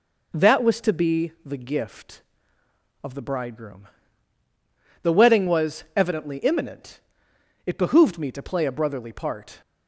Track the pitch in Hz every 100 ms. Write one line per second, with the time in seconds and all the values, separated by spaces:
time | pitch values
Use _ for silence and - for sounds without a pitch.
0 | _ _ _ 156 196 269 233 - - 160
1 | 165 165 165 _ 135 135 117 147 110 -
2 | - - _ _ _ _ _ _ _ _
3 | 135 131 123 135 120 113 110 95 101 _
4 | _ _ _ _ _ _ _ _ _ _
5 | 170 165 240 220 180 165 156 - - -
6 | 175 156 147 139 262 330 113 98 - -
7 | _ _ _ _ _ _ - - 185 294
8 | 294 170 143 139 - 180 147 123 151 135
9 | 117 - 156 107 - - _ _